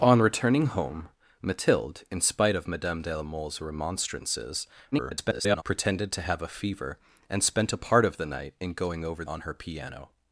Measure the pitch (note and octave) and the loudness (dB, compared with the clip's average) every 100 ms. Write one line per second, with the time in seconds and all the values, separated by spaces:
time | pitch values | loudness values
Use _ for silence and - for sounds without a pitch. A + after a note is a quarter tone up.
0 | B2 A#2+ A2 - A#2+ C#3 D3+ F#2+ C#2 D#2+ | 8 8 6 4 2 4 2 0 -2 -6
1 | E2+ _ _ _ F2 F#2+ - F#2+ A1+ - | -12 _ _ _ -4 0 4 4 2 -10
2 | - F#2+ - - G#2+ F#2 E2+ E2+ F2 E2 | -8 0 0 4 2 2 -2 -4 -4 -4
3 | D#2+ D#2 D2+ D#2 D2+ - D#2+ D2+ D#2 G2 | -4 -6 -6 -6 -8 -8 -8 -4 -4 -4
4 | - - - - A#1 - - - - C#3 | -4 -6 -4 -6 -4 -8 -8 -18 -4 -4
5 | - - - - G2+ G2+ - F2+ G#2 F#2+ | -2 -4 -4 0 0 0 0 0 0 0
6 | G2+ - E2+ E2+ D#2+ - G2+ F#2+ C2+ D2 | -2 -4 -2 -2 -4 -4 -4 -4 -8 -10
7 | _ _ _ G2 - - A2 A2 - A#2 | _ _ _ 0 2 2 0 -2 4 6
8 | G#2+ - D#2 C2+ D2 _ F2+ F2 F2+ E2 | 6 0 -6 -6 -8 _ -8 -4 -4 -2
9 | E2 E2 D2+ D#2+ - - - D#2 C2 - | -4 -6 -8 -8 -8 -10 -10 -10 -10 -14
10 | C2+ _ _ | -18 _ _